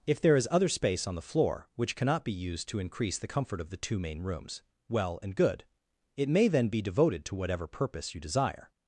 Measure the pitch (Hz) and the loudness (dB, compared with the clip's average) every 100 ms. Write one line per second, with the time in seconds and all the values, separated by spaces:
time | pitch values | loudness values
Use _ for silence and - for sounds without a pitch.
0 | - 147 170 143 120 175 190 - 110 90 | 0 4 6 6 6 2 2 2 0 0
1 | - 87 - 160 110 - - - 117 - | -2 -6 -2 2 2 0 -8 -4 -4 0
2 | 123 156 - 95 90 85 - 104 92 - | 0 0 -4 -4 -4 -6 -4 -4 -4 -4
3 | 110 - - 143 131 90 80 92 - 107 | -4 -2 -4 -4 -2 -6 -8 -8 -4 -4
4 | 82 78 92 80 - - _ _ _ 113 | -4 -6 -6 -6 -8 -16 _ _ _ -2
5 | 92 87 98 95 156 - - _ _ _ | -2 -4 -6 2 2 2 -12 _ _ _
6 | _ - 139 165 226 151 113 113 98 92 | _ -4 2 4 4 4 2 0 0 4
7 | 165 85 - 95 92 90 82 - 139 80 | 4 2 -6 -4 -2 -2 -4 -4 -4 -4
8 | - 78 78 127 127 - - _ | -10 -10 -2 0 0 -4 -18 _